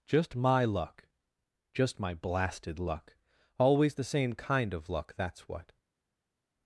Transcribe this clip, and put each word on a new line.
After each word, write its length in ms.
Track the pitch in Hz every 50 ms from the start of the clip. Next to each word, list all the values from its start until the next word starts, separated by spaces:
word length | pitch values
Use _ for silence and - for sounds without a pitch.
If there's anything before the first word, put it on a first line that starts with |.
| _
Just 300 | - - 151 170 - -
my 300 | 123 123 131 131 127 123
luck, 420 | 113 101 90 78 - _ - _ _ _ _ _ _ _ _ _ _ _ _ _ _ _
just 260 | - 131 127 - -
my 140 | 101 90 87
blasted 680 | 80 - 92 87 92 92 90 - - - 90 80 82
luck, 360 | 90 85 78 76 _ - _ _ _ _ _ _ _ _ _
always 380 | - 127 135 143 143 151 147 -
the 100 | -
same 320 | 123 - - 147 131 123 110
kind 400 | - - - 139 131 120 101 90
of 160 | 82 78 -
luck, 260 | 87 78 - - -
that's 320 | - 95 87 - - - -
what. 240 | 87 87 - _ _ _ _ _ _ _ _ _ _ _ _ _ _ _ _ _ _ _ _